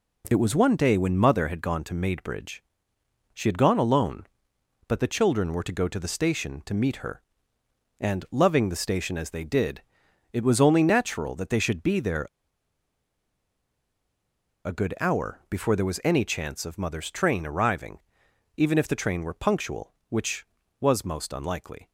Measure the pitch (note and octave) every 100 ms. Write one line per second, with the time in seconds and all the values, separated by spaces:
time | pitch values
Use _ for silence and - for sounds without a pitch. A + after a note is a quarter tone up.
0 | _ _ - A2+ A2+ C3+ C4+ G#3+ C3+ G2+
1 | F#2 F#2 A#2+ G#2 D#2 E2+ F2 E2 D2+ F2
2 | F#2+ F2+ - G#1 - - _ _ _ _
3 | _ _ _ - A2+ F2+ C#3+ G#3 A#2 C#3
4 | F#2 - - _ _ _ _ _ _ A#2
5 | B2+ - G#3+ A2+ F2 E2+ - F2 F2+ G2
6 | E2+ - D#3+ D#3+ D2+ C#2 - G2+ C3 -
7 | - - _ _ _ _ _ _ _ _
8 | G#2 F#2+ - B2 F#3 D3+ G#2 E2+ - F#2+
9 | - F2 D#2+ E2 D#2 C#3 E2+ C2+ _ _
10 | _ _ _ A#2 A#2+ A2+ C#3+ D#3+ D#3+ A3+
11 | - - C#2+ C#2+ F#2 A2+ - F2+ - G3
12 | G#2 D#2+ C#2+ _ _ _ _ _ _ _
13 | _ _ _ _ _ _ _ _ _ _
14 | _ _ _ _ _ _ F#2 F2+ F#2+ -
15 | F3 B2+ A1 - _ G2 - G2+ F#2 F2+
16 | D#3 E3 G2+ - D2+ C#2 E2+ E2 F2 D#2+
17 | - - F3+ G#2 D#2 D#2 A#2 F#2+ - -
18 | _ _ _ _ _ - D3+ D#3 C#3 -
19 | A2 F2 E2 - - G3+ - A#1 - _
20 | _ A2+ - - - _ _ _ C#3 A#2+
21 | F#2 D2+ - C2+ D2+ F2 - - -